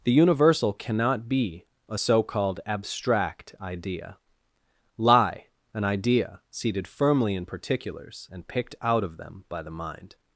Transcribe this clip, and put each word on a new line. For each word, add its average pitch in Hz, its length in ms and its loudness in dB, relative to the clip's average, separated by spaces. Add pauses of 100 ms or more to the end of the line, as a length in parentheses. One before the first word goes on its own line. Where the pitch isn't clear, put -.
The 123 80 2
universal 151 600 4
cannot 117 560 -2
be 110 360 -2 (220)
a 110 100 -8
so 113 280 4
called' 98 420 -2
abstract 104 960 -4
idea; 90 560 -8 (800)
lie 113 500 4 (260)
an 107 100 -2
idea 101 580 0 (100)
seated 98 360 -4
firmly 135 480 2
in 90 100 -6
particulars - 840 -8
and 90 160 -12
picked - 360 -6
out 117 200 2
of 82 140 -6
them 85 320 -16
by 85 140 -8
the 80 80 -12
mind. 82 460 -12 (180)